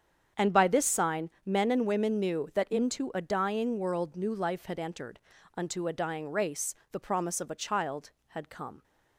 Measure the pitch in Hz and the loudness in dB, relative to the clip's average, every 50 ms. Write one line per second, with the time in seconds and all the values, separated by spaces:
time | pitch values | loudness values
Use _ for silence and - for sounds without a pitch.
0 | _ _ _ _ _ _ _ - 202 202 180 196 190 180 190 285 285 - - - | _ _ _ _ _ _ _ 2 2 6 8 6 6 8 6 4 4 2 2 2
1 | 175 165 160 160 160 170 _ _ _ 196 190 196 202 226 247 254 233 202 208 208 | 2 2 2 -2 -4 -6 _ _ _ 0 2 2 4 4 2 2 2 2 2 2
2 | 214 220 220 208 196 185 170 160 143 - _ 202 190 - 220 220 240 247 - - | 2 2 2 2 0 0 0 0 -2 0 _ 0 0 2 0 0 0 0 0 -4
3 | 269 254 - 185 175 - 202 190 190 202 208 220 226 247 240 208 190 180 180 170 | -6 -4 -4 -6 -2 0 0 0 2 0 0 0 0 0 0 0 0 0 0 0
4 | 175 165 147 180 185 214 226 196 185 170 185 175 - - 175 170 165 165 175 - | -2 -4 -4 -4 -2 -2 -2 -2 -2 -2 -2 -4 -6 -8 -6 -4 -4 -6 -6 -8
5 | 143 117 - - _ - - - - - _ - 175 170 - 180 170 170 165 - | -12 -12 -14 -18 _ -20 -20 -20 -20 -12 _ -6 -6 -4 -4 -2 -2 -2 -2 -2
6 | 175 160 160 156 156 143 151 202 208 160 147 - - - - _ _ _ - 185 | -2 -2 -2 -4 -6 -4 0 0 0 0 -2 -4 -6 -6 -8 _ _ _ -10 -10
7 | - - 202 185 175 170 175 - 180 - 156 - - - 208 202 170 143 139 147 | -4 -2 0 0 0 -2 -2 -4 -6 -6 -6 -8 -4 -2 0 0 0 0 -4 -6
8 | 147 - _ _ _ _ - 160 151 _ - - 151 120 - 135 _ _ _ _ | -8 -12 _ _ _ _ -10 -10 -10 _ -12 -10 -10 -10 -10 -14 _ _ _ _
9 | _ _ _ | _ _ _